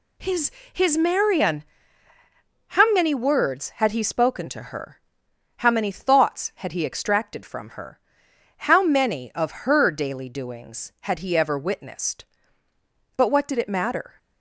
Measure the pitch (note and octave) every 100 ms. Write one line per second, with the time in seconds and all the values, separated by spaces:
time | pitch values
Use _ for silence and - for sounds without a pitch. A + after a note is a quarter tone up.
0 | _ _ - F4+ D4 - - - F4+ D#4
1 | E4+ F#4 G#4+ E4+ F#3+ D3+ - _ _ _
2 | _ _ _ _ _ _ _ - A4+ G4
3 | E4 C#4 B3+ D4 D3+ C3 - - G#3+ A3
4 | G#3+ - A#3+ - C#3 - A#2+ - - -
5 | _ _ _ _ _ _ A#3+ A#3 G#3+ -
6 | - C4+ A3 - - - F#3 E3 D3 -
7 | - G#3 A3+ A2+ - A#2+ A2 - D2+ -
8 | _ _ _ _ _ _ - F4 F#4 C#4
9 | B3+ D3 B2+ - D#3+ - B3 D4 A3 D3+
10 | C#3 C3 C3 B2+ B2 A#2+ B2 A#2 - _
11 | - F3 F#3 E3+ D3+ C#3+ D#3 - B2+ -
12 | - - - _ _ _ _ _ _ _
13 | _ - A#3 C#4+ C#4+ B3 - F#3+ G3+ G#3+
14 | - _ _ _